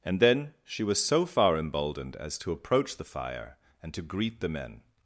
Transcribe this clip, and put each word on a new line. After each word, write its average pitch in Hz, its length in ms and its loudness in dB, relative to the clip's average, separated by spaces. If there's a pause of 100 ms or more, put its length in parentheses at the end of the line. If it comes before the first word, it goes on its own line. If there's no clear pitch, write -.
And 92 160 0
then 127 340 6 (100)
she - 200 -6
was 101 200 2
so 165 220 2
far 98 320 4
emboldened 73 580 -4
as 76 240 -8
to - 120 -6
approach 127 460 0
the 95 60 -10
fire 64 540 -8 (260)
and 80 100 -10
to 92 80 -6
greet 101 400 -4
the 90 80 -2
men. 62 320 -8 (240)